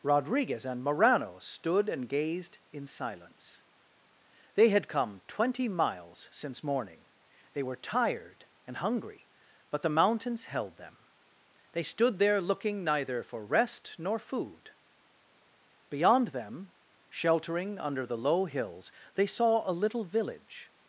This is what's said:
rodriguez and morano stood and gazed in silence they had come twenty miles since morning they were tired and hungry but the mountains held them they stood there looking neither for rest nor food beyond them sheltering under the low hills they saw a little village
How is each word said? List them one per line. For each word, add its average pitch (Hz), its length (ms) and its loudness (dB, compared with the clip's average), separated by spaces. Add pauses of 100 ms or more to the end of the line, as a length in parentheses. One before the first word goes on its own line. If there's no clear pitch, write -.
rodriguez 143 600 2
and 127 180 -4
morano 147 560 4
stood 190 480 0
and 139 220 -4
gazed 160 480 -2 (140)
in 143 160 -8
silence 98 720 -6 (920)
they 220 140 8
had 202 180 2
come 110 400 -2
twenty 247 420 0
miles 110 600 -2
since - 340 -8
morning 123 400 -4 (480)
they 143 100 -4
were 127 140 -4
tired 127 720 -4 (200)
and - 120 -10
hungry 165 500 -4 (420)
but 147 120 -2
the 160 80 2
mountains 220 560 2
held 107 320 -6
them 87 180 -18 (760)
they 170 80 -2
stood 220 360 2
there 202 220 4
looking 196 420 -2
neither 139 400 0
for 110 220 -10
rest 170 540 0
nor 196 200 -2
food 123 520 -6 (1200)
beyond 196 380 6
them 127 440 -8 (380)
sheltering 170 680 0
under 135 280 -4
the 113 120 -4
low 160 280 2
hills 107 460 -6 (240)
they 196 100 4
saw 226 440 2
a 175 60 0
little 214 300 -2
village 165 680 -6 (180)